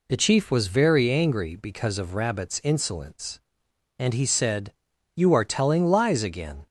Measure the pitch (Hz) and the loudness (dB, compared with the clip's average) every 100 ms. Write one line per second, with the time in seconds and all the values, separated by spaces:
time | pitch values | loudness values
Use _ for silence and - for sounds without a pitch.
0 | _ 127 - 214 - 127 101 107 156 156 | _ -2 4 4 4 0 0 2 4 4
1 | 120 139 165 113 82 87 107 - 117 98 | 2 2 0 0 -6 -8 -12 -6 -4 -4
2 | 87 95 113 101 92 - 147 151 - 85 | -6 -4 -4 -4 -6 -4 -2 -2 -2 -8
3 | 69 - - - _ _ _ _ _ - | -10 -14 -14 -14 _ _ _ _ _ -6
4 | 127 120 135 - 123 104 98 _ _ _ | -4 -2 -2 0 0 -2 -6 _ _ _
5 | _ - 180 139 107 - 135 165 175 196 | _ 0 4 4 2 0 2 2 4 2
6 | 233 139 104 87 78 73 73 | 2 0 -2 -6 -10 -12 -14